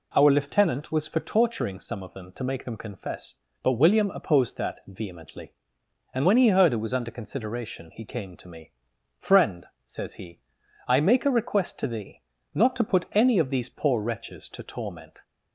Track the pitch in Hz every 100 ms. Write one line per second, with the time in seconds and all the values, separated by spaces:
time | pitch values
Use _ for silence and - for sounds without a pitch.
0 | _ 143 147 139 - - 190 131 - 156
1 | - 160 - 214 233 - 107 92 - 104
2 | 92 95 92 - 127 131 - 110 107 98
3 | 147 120 - - _ _ 131 117 165 214
4 | 208 139 - 143 123 - 98 - - 92
5 | 104 87 80 - 82 _ _ _ _ _
6 | _ 131 151 240 247 185 175 117 107 123
7 | 113 117 107 135 110 120 117 - - -
8 | 107 120 98 90 90 82 80 _ _ _
9 | _ _ - 196 127 87 - _ - -
10 | 98 - 90 85 _ _ _ _ - 135
11 | 156 262 285 247 - 208 175 - 127 113
12 | 95 - _ _ _ 147 247 262 220 185
13 | - 202 254 214 135 131 117 - 143 120
14 | 104 113 - 85 - - - - 107 87
15 | 78 - _ _ _